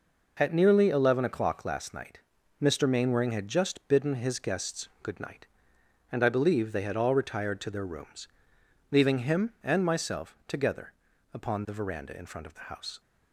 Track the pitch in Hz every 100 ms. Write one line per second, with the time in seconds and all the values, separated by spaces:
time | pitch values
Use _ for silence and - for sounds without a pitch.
0 | _ _ _ - 147 165 190 202 202 143
1 | 131 127 123 - 92 - 90 69 - 71
2 | - - _ _ _ _ 147 - 139 123
3 | 127 120 123 110 101 151 190 - _ 139
4 | 143 127 127 123 - 92 - - - _
5 | - 95 - - - _ _ _ _ _
6 | _ 123 120 123 156 143 110 104 101 101
7 | 120 135 - 110 104 98 - 101 95 76
8 | - - - _ _ _ _ _ _ 143
9 | 135 135 123 165 226 _ 123 175 175 165
10 | - 80 80 _ - 147 135 - - _
11 | _ _ _ 117 - 104 104 104 98 80
12 | - 87 87 - 80 - - - - -
13 | _ _ _